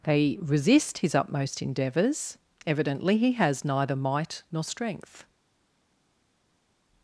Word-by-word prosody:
They 150 Hz, -2 st, +2 dB
resist 160 Hz, -, +4 dB
his 180 Hz, -6 st, 0 dB
utmost 140 Hz, -2 st, -1 dB
endeavours. 140 Hz, -, -1 dB, 0.3 s
Evidently 155 Hz, +5 st, +1 dB
he 250 Hz, +3 st, +3 dB
has 145 Hz, -, +1 dB
neither 140 Hz, 0 st, 0 dB
might 135 Hz, +4 st, -3 dB
nor 160 Hz, -1 st, -3 dB
strength. 225 Hz, +7 st, -8 dB
150 Hz, 100 wpm, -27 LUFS, 140-185 Hz, 0.3 s, resist